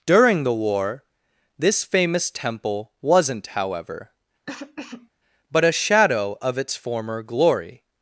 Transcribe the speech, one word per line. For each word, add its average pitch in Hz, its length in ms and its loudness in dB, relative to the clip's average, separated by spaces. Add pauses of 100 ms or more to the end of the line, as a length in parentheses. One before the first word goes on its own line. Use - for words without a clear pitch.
During 196 380 4
the 123 100 0
war 107 500 -4 (560)
this 185 240 0
famous 175 480 0
temple 110 600 -6 (100)
wasn't, 135 460 2
however, 95 640 -8 (1400)
but 160 140 2
a 165 80 4
shadow 135 720 2
of 127 160 -2
its 131 180 -4
former 113 480 -6
glory. 117 600 0 (200)